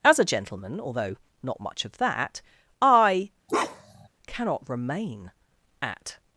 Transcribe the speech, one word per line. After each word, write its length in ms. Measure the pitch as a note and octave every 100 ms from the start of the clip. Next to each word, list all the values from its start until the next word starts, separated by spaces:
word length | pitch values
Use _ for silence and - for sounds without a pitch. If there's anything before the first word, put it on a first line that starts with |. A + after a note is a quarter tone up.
As 140 | C#4+ D#4
a 80 |
gentleman, 540 | G3 A2 G2 F#2+ G2 E3+
although 360 | C#3 A#2+ G2+ - _ _
not 160 | B2+ -
much 260 | G2 -
of 140 | A2 -
that, 440 | B3 A2+ C3+ - _ _ _ _
I... 500 | C4+ A#3+ G#3+ F#3+ G3+ _ _ - - - - - - _ -
cannot 400 | - A#3 C#3+ C#3
remain... 640 | B2 B2 D#3+ A3 G#2 F2 _ _ _ _ _
at 360 | B2+ - - - _